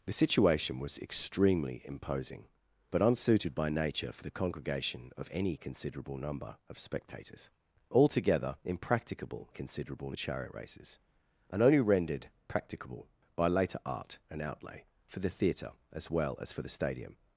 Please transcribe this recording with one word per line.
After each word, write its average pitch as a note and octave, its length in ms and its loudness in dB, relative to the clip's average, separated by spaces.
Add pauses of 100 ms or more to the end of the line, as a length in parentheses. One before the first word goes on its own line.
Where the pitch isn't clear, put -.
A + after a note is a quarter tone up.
The G2 60 -4
situation E2+ 680 4
was C#2+ 180 -6
extremely E2+ 840 2
imposing, C2+ 640 -6 (420)
but F2 120 2
unsuited A2 520 4
by D#2 160 0
nature D2+ 440 -2
for - 100 -18
the - 160 -10
congregation C#2 800 -4
of C2+ 160 -8
any F2 240 0
considerable C#2 600 -8
number C2 380 -6 (140)
of - 100 -12
spectators; - 720 -10 (420)
altogether F#2 720 4
impracticable - 880 -4
considerable C#2 640 -8
chariot C2 380 -6
races; - 460 -12 (500)
and G2+ 140 2
only C#3+ 180 8
rendered F2 480 4 (180)
practicable - 600 -6 (280)
by E2+ 120 4
later F2+ 360 2
art - 360 -8 (100)
and D2+ 140 -6
outlay - 420 -10 (220)
for - 140 -8
the F#2 100 0
theatre - 420 0 (180)
as - 200 -8
well D2+ 280 0
as - 140 -8
for - 80 -8
the C2 140 -6
stadium. B1+ 420 -4 (200)